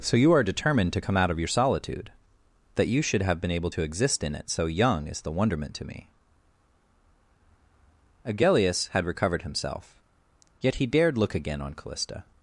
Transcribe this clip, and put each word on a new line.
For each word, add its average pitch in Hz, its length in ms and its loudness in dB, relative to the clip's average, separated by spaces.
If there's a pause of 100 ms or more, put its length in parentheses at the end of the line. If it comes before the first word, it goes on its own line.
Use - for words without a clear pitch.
So - 140 2
you 139 140 8
are 147 120 6
determined 95 500 2
to 95 80 0
come 98 180 0
out 92 120 4
of 82 100 0
your 82 100 -2
solitude? - 640 -2 (640)
That 92 100 2
you 127 160 2
should 107 180 0
have 90 200 0
been 90 100 -2
able 85 200 -2
to 85 140 -2
exist 85 400 -2
in 73 140 -4
it - 140 -12
so 82 160 -2
young 82 420 0
is - 140 -10
the 78 100 -6
wonderment 82 420 -2
to - 100 -12
me." - 260 -14 (2250)
Agellius 110 600 2
had 92 180 -2
recovered 87 360 -2
himself, - 540 -8 (640)
yet 131 160 0
he 139 100 0
dared 151 300 2
look 107 200 0
again 73 260 -4
on 69 120 -10
Callista. - 500 -10 (180)